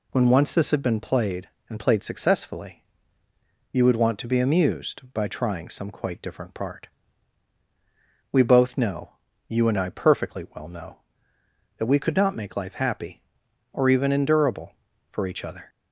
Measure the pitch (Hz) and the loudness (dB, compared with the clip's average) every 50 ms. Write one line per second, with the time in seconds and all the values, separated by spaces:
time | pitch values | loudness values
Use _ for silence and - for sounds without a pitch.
0 | _ _ - 135 123 123 123 135 147 - - 170 151 - - 143 135 127 113 107 | _ _ 0 2 4 6 6 4 4 2 0 -2 0 0 -2 0 0 -2 -2 -2
1 | - - 135 123 110 101 92 90 92 _ _ _ _ _ 113 107 - 139 117 101 | -2 0 0 0 0 0 -4 -6 -8 _ _ _ _ _ -12 -2 0 2 2 2
2 | - - 95 - - 170 196 - - - - 85 90 95 - _ _ _ _ _ | 0 -4 -4 0 2 2 2 0 0 -6 -8 -10 -10 -14 -16 _ _ _ _ _
3 | _ _ _ _ _ _ _ _ _ _ _ _ _ _ - 127 123 127 120 113 | _ _ _ _ _ _ _ _ _ _ _ _ _ _ 0 4 4 4 4 4
4 | 113 113 110 - - 117 131 123 123 135 151 180 170 120 87 69 - - - - | 2 0 0 -2 -4 -2 0 0 2 2 2 2 2 2 0 -2 -8 -12 -12 -12
5 | - 127 _ 113 104 98 - - 123 110 98 85 82 78 - - 101 101 - - | -18 -8 _ -4 -4 -4 -2 -4 -4 -4 -4 -6 -6 -6 -6 -6 -6 -8 -8 -8
6 | - 95 87 - - 92 - - 90 92 _ - 101 90 90 - - _ _ _ | -8 -8 -8 -8 -10 -12 -10 -10 -16 -16 _ -8 -8 -8 -8 -14 -20 _ _ _
7 | _ _ _ _ _ _ _ _ _ _ _ _ _ _ _ _ _ _ _ _ | _ _ _ _ _ _ _ _ _ _ _ _ _ _ _ _ _ _ _ _
8 | _ _ _ _ _ _ - 135 123 120 123 123 123 - - - 123 104 87 80 | _ _ _ _ _ _ 2 2 6 8 6 6 6 4 0 -2 -2 -2 -4 -8
9 | - - _ _ _ _ _ _ _ _ 113 113 113 113 107 98 92 92 - - | -12 -14 _ _ _ _ _ _ _ _ 0 2 2 2 2 0 -4 -4 -8 2
10 | - 156 147 - - - - 95 87 - _ - 76 85 87 85 82 90 - _ | 4 4 4 4 0 -8 -8 -12 -12 -12 _ -14 -14 -12 -12 -12 -12 -14 -16 _
11 | _ _ _ _ _ _ _ _ _ _ _ _ _ _ _ _ 113 113 139 143 | _ _ _ _ _ _ _ _ _ _ _ _ _ _ _ _ 0 0 0 0
12 | - - 147 113 101 95 92 110 104 98 - 101 92 95 - - 131 127 107 _ | 0 0 0 0 0 0 -2 -6 -10 -6 -6 -6 -6 -6 -6 -4 -4 -4 -2 _
13 | 87 85 - _ _ _ _ _ _ _ _ _ _ _ - - 135 131 131 127 | -8 -12 -12 _ _ _ _ _ _ _ _ _ _ _ -4 0 2 4 4 4
14 | 135 139 139 143 139 143 156 156 151 131 98 85 82 87 _ _ _ _ _ _ | 2 0 0 0 2 2 2 2 2 0 -2 -4 -12 -14 _ _ _ _ _ _
15 | _ _ _ - 98 92 90 - - 82 85 87 - - _ _ _ _ | _ _ _ -6 -4 -4 -6 -8 -10 -10 -12 -14 -18 -20 _ _ _ _